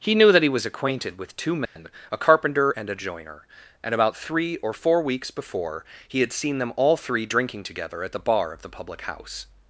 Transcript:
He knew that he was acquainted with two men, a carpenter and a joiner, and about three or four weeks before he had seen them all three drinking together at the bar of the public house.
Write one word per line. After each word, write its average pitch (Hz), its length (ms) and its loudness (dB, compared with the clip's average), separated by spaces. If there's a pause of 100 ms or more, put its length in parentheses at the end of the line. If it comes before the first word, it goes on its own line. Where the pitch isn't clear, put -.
He 214 140 2
knew 214 160 10
that 175 100 8
he 151 80 4
was 120 160 0
acquainted 113 540 -4
with - 180 -12
two 165 180 -4
men, 160 320 -8 (240)
a - 60 -6
carpenter 143 540 4
and 107 200 -4
a 101 60 -4
joiner, 82 500 -12 (380)
and 113 100 -2
about 110 220 4
three 165 420 -4
or 110 160 -4
four 165 300 2
weeks 127 300 -2
before 85 520 -6 (240)
he 131 120 -2
had 120 120 2
seen 139 280 -4
them 120 160 -4
all 147 200 4
three 113 300 -4
drinking 113 380 -2
together 85 400 -8
at 95 100 -8
the - 80 -6
bar 95 320 0
of 80 80 -14
the 87 80 -16
public 85 340 -12
house. - 440 -12 (240)